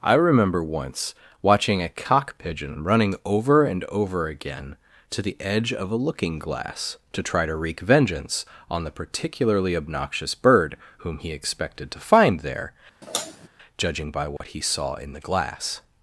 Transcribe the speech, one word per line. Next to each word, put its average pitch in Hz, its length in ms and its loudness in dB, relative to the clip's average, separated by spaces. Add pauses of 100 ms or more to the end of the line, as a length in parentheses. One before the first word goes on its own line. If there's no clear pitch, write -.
I 131 120 4
remember 117 480 4
once 76 500 -6 (300)
watching 101 400 4
a 85 60 -4
cock - 500 0
pigeon 76 440 -8
running 101 400 4
over 127 400 4
and 95 200 0
over 92 420 -2
again 71 500 -10 (360)
to - 100 -4
the 101 180 -4
edge 110 320 -2
of 98 200 -4
a 113 40 -2
looking 117 440 -2
glass - 580 -8 (160)
to - 80 -4
try 87 240 0
to 78 100 -4
wreak 80 260 -4
vengeance 95 640 2 (240)
on 85 160 -4
the 78 60 -6
particularly 95 880 0
obnoxious 73 560 -6
bird 92 420 6 (240)
whom 80 200 -8
he 80 140 -8
expected - 580 -8
to - 80 -12
find 196 420 6
there, 135 300 -8 (1080)
judging 78 320 -4
by 78 180 -4
what - 200 -10
he 76 120 -12
saw 69 360 -2
in 69 160 -12
the 73 120 -14
glass. - 560 -4 (220)